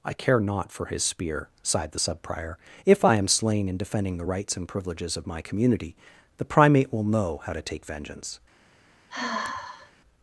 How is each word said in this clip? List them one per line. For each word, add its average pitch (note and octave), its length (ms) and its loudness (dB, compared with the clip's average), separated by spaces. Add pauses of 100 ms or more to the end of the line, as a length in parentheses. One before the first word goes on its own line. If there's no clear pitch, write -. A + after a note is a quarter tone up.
"I B2 100 -6
care B2+ 260 4
not G2+ 320 -2
for - 160 -8
his - 160 -4
spear," D#2 460 -4 (120)
sighed D#2 300 -2
the - 80 -8
Sub - 260 -4
Prior; E2 340 -8 (300)
"if G3 180 8
I A2+ 120 8
am G2+ 100 2
slain G#2+ 420 2
in F2+ 80 -4
defending F#2 400 -2
the E2+ 80 -6
rights F#2 340 -4
and F2+ 120 -8
privileges F2 480 -6
of E2+ 100 -10
my E2 140 -6
community, G2 580 -2 (420)
the - 60 -4
Primate D3 480 6
will A2 120 0
know G#2 400 0
how - 80 -6
to D#2 100 -6
take - 240 -8
vengeance." - 540 -12 (1800)